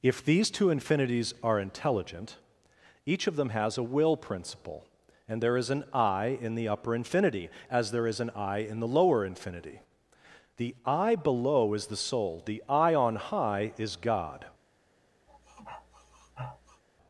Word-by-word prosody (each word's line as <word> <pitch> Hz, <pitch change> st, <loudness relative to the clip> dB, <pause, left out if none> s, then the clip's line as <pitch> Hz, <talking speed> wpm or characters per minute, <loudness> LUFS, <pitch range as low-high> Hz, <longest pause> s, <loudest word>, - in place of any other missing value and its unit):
If 130 Hz, 0 st, +1 dB
these 175 Hz, +9 st, +5 dB
two 200 Hz, -3 st, +3 dB
infinities 130 Hz, -6 st, +1 dB
are 110 Hz, -2 st, +3 dB
intelligent, 95 Hz, -1 st, -4 dB, 0.7 s
each 180 Hz, +6 st, 0 dB
of -, -, +1 dB
them 145 Hz, -3 st, 0 dB
has 110 Hz, 0 st, -1 dB
a 125 Hz, -, -1 dB
will 150 Hz, +6 st, +3 dB
principle, 95 Hz, -4 st, -10 dB, 0.4 s
and 110 Hz, +1 st, -5 dB
there 120 Hz, +1 st, +3 dB
is 125 Hz, 0 st, -1 dB
an 140 Hz, +2 st, -1 dB
I 115 Hz, +1 st, +2 dB
in 115 Hz, -1 st, -4 dB
the 115 Hz, -1 st, -2 dB
upper 105 Hz, +3 st, -2 dB
infinity 120 Hz, -, +1 dB, 0.2 s
as 120 Hz, -4 st, +1 dB
there 115 Hz, -1 st, 0 dB
is 110 Hz, +1 st, -2 dB
an 120 Hz, -1 st, -3 dB
I 100 Hz, -1 st, -4 dB
in 110 Hz, +1 st, -6 dB
the 115 Hz, -, -2 dB
lower 155 Hz, -, +5 dB
infinity. 90 Hz, -2 st, -10 dB, 0.8 s
The 120 Hz, +1 st, -5 dB
I 225 Hz, +4 st, +3 dB
below 130 Hz, -6 st, +2 dB
is 105 Hz, 0 st, -3 dB
the 105 Hz, -, -8 dB
soul; 80 Hz, -2 st, -2 dB
the 110 Hz, 0 st, -7 dB
I 160 Hz, +4 st, +5 dB
on 120 Hz, -6 st, +3 dB
high 105 Hz, +1 st, -2 dB
is 110 Hz, -5 st, -5 dB
God. 85 Hz, -, -3 dB
115 Hz, 150 wpm, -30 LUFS, 105-140 Hz, 0.8 s, these